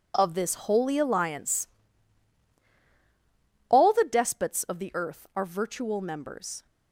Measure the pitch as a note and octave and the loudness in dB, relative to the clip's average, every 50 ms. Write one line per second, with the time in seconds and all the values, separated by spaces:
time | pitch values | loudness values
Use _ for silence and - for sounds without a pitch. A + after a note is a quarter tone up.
0 | _ _ - - G3 F3+ D#3+ F#3+ F3+ E3+ - - - - G#3 A#3 B3+ C4 C#4 D4 | _ _ 2 2 2 2 2 -2 -2 -2 -4 -6 -2 2 2 2 2 2 0 0
1 | D4+ C4+ G#3+ F3+ F3 E3 D3 C3+ - - - - - _ _ _ _ _ _ _ | 0 2 2 0 0 -2 -4 -8 -6 -4 -4 -4 -6 _ _ _ _ _ _ _
2 | _ _ _ _ _ _ _ _ _ _ _ _ _ _ _ _ _ _ _ _ | _ _ _ _ _ _ _ _ _ _ _ _ _ _ _ _ _ _ _ _
3 | _ _ _ _ _ _ _ _ _ _ _ _ _ _ A#3 B3+ D#4+ G4+ A4 A#4 | _ _ _ _ _ _ _ _ _ _ _ _ _ _ 6 8 8 8 6 4
4 | G#4+ C4+ - A#3 A#3+ - - _ F#3+ E3 - - - - F3+ E3+ G3 F#3 - F3+ | 2 4 2 0 0 0 -2 _ -4 -4 -4 -6 -6 -6 -6 -8 -8 -6 -6 -6
5 | F3 D#3 D#3 - - _ _ G3 G3 E3+ E3+ G3 A3 A3 - - B3+ A3 G#3 G3+ | -6 -6 -10 -14 -20 _ _ -6 -6 -4 -4 -6 -6 -6 -6 -8 -6 -4 -4 -4
6 | F#3+ F3 D#3 D3+ C3+ - - - - - - - _ _ _ _ _ _ | -6 -6 -8 -8 -10 -12 -14 -14 -12 -14 -14 -14 _ _ _ _ _ _